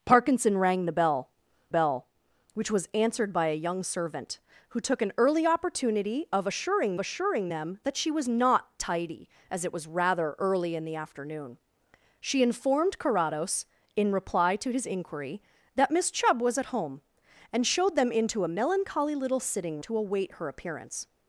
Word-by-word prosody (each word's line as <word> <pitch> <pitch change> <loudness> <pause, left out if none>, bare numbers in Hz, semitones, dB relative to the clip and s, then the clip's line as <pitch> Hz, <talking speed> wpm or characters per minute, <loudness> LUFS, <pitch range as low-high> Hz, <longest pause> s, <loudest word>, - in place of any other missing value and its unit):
Parkinson 245 -4 +6
rang 185 -1 +3
the 165 - 0
bell 160 -6 +2 0.4
bell, 155 -7 +1 0.5
which 220 0 -3
was 200 -5 0
answered 220 -1 +1
by 165 -3 +2
a 155 - 0
young 175 +4 -3
servant, 165 -5 -4 0.3
who 235 - -3
took 255 -1 0
an 205 -4 0
early 295 +7 +5
opportunity 275 - +1
of 195 0 +1
assuring 220 - 0
assuring 215 - -1
them 165 +3 -6
that 275 0 -3
she 320 - +1
was 305 -3 -1
not 245 +1 +3
tidy 170 -2 -4 0.2
as 185 -1 -3
it 175 - -3
was 165 -2 -7
rather 175 -2 +1
early 185 -3 0
in 160 -1 -5
the 160 0 -6
afternoon. 145 -4 -9 0.6
She 270 -2 +2
informed 275 - +2
Carrados, 170 - 0 0.3
in 205 -1 +3
reply 185 -1 +2
to 255 +3 -4
his 255 0 -2
inquiry, 160 -1 -7 0.3
that 275 +1 +4
Miss 360 +2 +3
Chubb 425 - +4
was 245 +1 +2
at 270 - -1
home, 150 - -4 0.5
and 235 +1 +2
showed 360 - +3
them 255 -4 +4
into 225 -4 +1
a - - -1
melancholy 300 - 0
little 260 -2 -1
sitting 175 -11 -3
to 225 +9 -4
await 200 -3 -2
her 165 -4 -7
appearance. 135 - -8
205 Hz, 170 wpm, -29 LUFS, 170-260 Hz, 0.6 s, Parkinson